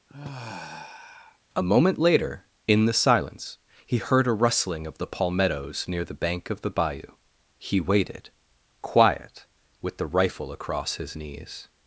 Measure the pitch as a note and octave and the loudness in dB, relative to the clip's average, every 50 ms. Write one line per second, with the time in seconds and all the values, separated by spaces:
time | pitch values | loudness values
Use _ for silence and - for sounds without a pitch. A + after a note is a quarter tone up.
0 | _ _ - C#3 D3 C#3+ C3+ B2+ A#2+ A2+ G2+ - - - - - - - - - | _ _ -18 -14 -14 -12 -12 -12 -12 -12 -12 -12 -14 -14 -14 -16 -16 -16 -18 -20
1 | - - - - - - _ _ _ _ _ - F#2 F2+ G2 B2 E3 F#3 G3 - | -20 -20 -20 -20 -20 -20 _ _ _ _ _ -2 0 4 6 6 6 4 2 4
2 | D#3 F3 E3+ C3+ D#2+ C#2 C#2 - _ _ _ _ _ - G#2+ G#2+ A2 A2+ G#2+ - | 4 4 4 4 2 -2 -6 -10 _ _ _ _ _ 4 4 6 6 4 2 2
3 | - C3+ B2 G#2 C#2+ - - - - - - _ _ _ _ - _ - B2+ A2+ | 4 4 4 4 2 -4 -10 -14 -14 -16 -16 _ _ _ _ -20 _ -2 -2 -2
4 | - - C3 B2+ B2+ B2+ A2+ G2+ A#2 A#2 - - - G2 E2+ D#2+ D#2+ D#2 D2+ - | 0 2 2 4 4 2 2 2 2 2 2 0 -2 -2 -4 -6 -6 -10 -8 -8
5 | F#2 - - - F#2+ F2+ F2+ F#2 F#2+ F2+ D#2 C#2+ C#2 C#2+ - - - - F2+ F2 | -8 -8 -2 -2 -2 0 2 2 2 2 2 -2 -6 -8 -8 -8 -6 -4 -4 -4
6 | F2 - D#2 - F2 E2+ F2 F2 _ - G#2+ - - G2+ D#2+ - E2+ D#2 D2 C2+ | -4 -6 -6 -4 -2 -2 -2 -4 _ -8 -8 -4 -4 -4 -2 0 -2 -2 -4 -8
7 | - - _ _ _ _ _ _ _ _ _ _ - - G2+ F#2+ D#2+ E2 G2+ G#2 | -12 -16 _ _ _ _ _ _ _ _ _ _ -6 -2 0 0 2 2 2 2
8 | F2+ - - - - - _ _ _ _ _ _ _ _ _ _ - - - A#2 | 0 -2 -6 -16 -18 -20 _ _ _ _ _ _ _ _ _ _ -14 2 4 6
9 | A2+ G#2 D2+ - A#1+ - _ - - _ _ _ _ _ _ _ - F#2 - - | 6 6 4 0 -10 -18 _ -20 -20 _ _ _ _ _ _ _ -8 -8 -4 -4
10 | E2+ D2+ D#2 F2+ F#2+ F#2 - - D2+ C2+ - - - - D#2 D2 C#2+ - - - | -6 0 2 2 2 2 0 -6 -10 -10 -10 -10 -6 -4 -4 -4 -4 -6 -8 -8
11 | D#2+ D2 - D#2 D2+ D2 C#2+ C#2+ - - - - - _ _ _ _ | -8 -10 -8 -10 -10 -10 -12 -12 -14 -14 -16 -18 -18 _ _ _ _